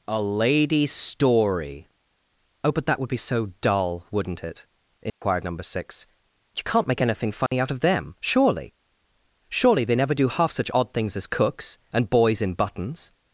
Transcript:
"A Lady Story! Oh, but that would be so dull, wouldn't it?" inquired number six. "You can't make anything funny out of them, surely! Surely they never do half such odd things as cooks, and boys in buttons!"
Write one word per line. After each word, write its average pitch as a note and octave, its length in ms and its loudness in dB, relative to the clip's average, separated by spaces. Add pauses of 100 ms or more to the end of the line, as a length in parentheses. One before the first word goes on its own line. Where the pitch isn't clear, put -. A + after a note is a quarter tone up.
"A A2 140 -2
Lady C#3 640 2
Story! G2 1000 0 (760)
Oh, D3+ 80 2
but D3 140 -4
that D3+ 140 0
would C3 100 -4
be B2 80 -2
so A2+ 340 -2 (100)
dull, F#2 500 0
wouldn't F#2 320 -4
it?" E2 220 -12 (380)
inquired F#2 400 -2
number F2 200 -6
six. - 440 -6 (480)
"You - 80 -8
can't - 240 0
make B2+ 140 -2
anything A#2 300 0
funny B2+ 280 -2
out C3 100 -2
of C3 120 -6
them, A#2 380 0
surely! A#3 540 0 (760)
Surely F#3+ 380 4
they A#2 100 2
never C3+ 200 0
do C3 120 4
half E3 240 0
such - 200 -4
odd B2 220 0
things A2 240 -2
as F#2 80 -4
cooks, - 500 -2 (160)
and A#2 160 0
boys A2+ 320 4
in F#2+ 140 0
buttons!" G2+ 580 -4 (220)